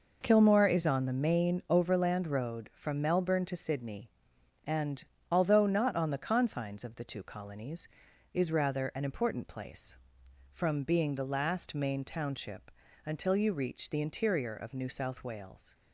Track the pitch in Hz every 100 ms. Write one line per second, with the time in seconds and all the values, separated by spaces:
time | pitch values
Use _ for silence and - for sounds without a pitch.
0 | _ _ - 220 214 208 202 175 165 135
1 | 131 131 151 170 175 180 - 175 170 185
2 | 175 180 170 139 120 117 110 - - 143
3 | 151 175 180 185 180 175 - 143 117 101
4 | 127 _ _ _ _ _ - 156 147 139
5 | - _ _ 180 185 208 202 196 240 175
6 | 160 139 - 226 240 - 104 101 117 113
7 | 123 107 - 107 101 101 117 170 - -
8 | - _ _ 165 170 160 139 135 131 139
9 | 139 - 233 127 - - 95 - - -
10 | - - - - - - 170 147 135 170
11 | 147 139 135 139 151 180 - 151 139 139
12 | 131 165 147 135 - 95 - - - -
13 | - 156 185 196 214 156 127 - - 151
14 | 151 - 220 175 120 107 113 131 131 -
15 | 131 131 127 110 92 - - - _